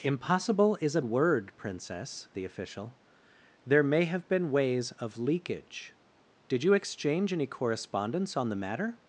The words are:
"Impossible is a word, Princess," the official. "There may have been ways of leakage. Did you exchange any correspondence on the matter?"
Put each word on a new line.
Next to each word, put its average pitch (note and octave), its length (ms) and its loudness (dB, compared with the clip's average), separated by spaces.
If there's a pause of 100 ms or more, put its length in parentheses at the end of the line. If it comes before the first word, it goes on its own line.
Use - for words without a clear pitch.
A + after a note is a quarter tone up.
"Impossible F#3 760 2
is D3+ 140 0
a E3 100 4
word, B2 500 2
Princess," F#2+ 800 -10
the F#2 120 -6
official. G2+ 500 -10 (680)
"There C#3+ 200 6
may D3+ 220 4
have F3 220 -4
been F3+ 220 2
ways B2+ 440 2
of A#2 260 -10
leakage. B2 760 -4 (540)
Did B2+ 160 0
you G3 100 6
exchange F#3 580 0
any D#3 140 0
correspondence A#2+ 920 -2
on B2 140 0
the G2+ 60 -2
matter?" A#2+ 420 -4 (100)